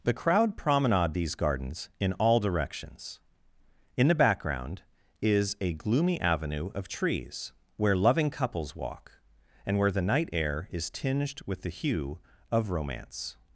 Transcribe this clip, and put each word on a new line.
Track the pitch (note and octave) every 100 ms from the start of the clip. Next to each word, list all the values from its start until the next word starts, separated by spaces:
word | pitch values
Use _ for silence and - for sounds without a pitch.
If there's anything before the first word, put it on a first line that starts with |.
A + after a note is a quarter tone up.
The | -
crowd | A#2+ E3+ F#3+ A3+ -
promenade | D#3 C#3+ C3+ G2 E2+
these | E2+ E2
gardens | - D#2 C2+ C2+ - - _
in | F#2+
all | - A2+ A#2
directions. | G2+ F2 C#2 - - - - - _ _ _ _ _ _ _
In | - C#3
the |
background | D#3+ B2 F#2+ - C2 B1+ F2+ _ _ _ _
is | A2 G#2 G2+ -
a | F#2
gloomy | D#2+ G#2 B2 F3 F3
avenue | F2 D#2+ D2+ D2 E2+
of | - F#2+
trees, | - F3+ F2+ B1 - - _ _ -
where | G#2
loving | F#2+ G#2 C#3+ D3+
couples | - C3+ E2+ D2
walk, | E2 B1+ - - - _ _ _ _
and | - G2+
where | G2+
the | F#2+
night | F2+ C3 E3+
air | E2 D#2 D2 F#2
is | E2+ -
tinged | - C3+ C#3 C#3+ -
with | - F#2+
the | F2+
hue | - D3+ F#2+ C#2 E2+ _ _ _
of | A#2 A2
romance. | E2+ D2 A#1 G#1+ - - - _